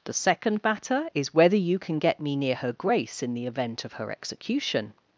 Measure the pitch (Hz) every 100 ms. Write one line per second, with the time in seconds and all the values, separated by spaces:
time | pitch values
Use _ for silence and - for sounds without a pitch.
0 | - - - 170 226 214 220 214 - 262
1 | 320 147 135 160 175 208 175 185 - 156
2 | - - 147 139 135 123 127 120 - 233
3 | 113 - 123 120 123 120 120 117 110 -
4 | 107 110 - - - 269 - 123 107 -
5 | _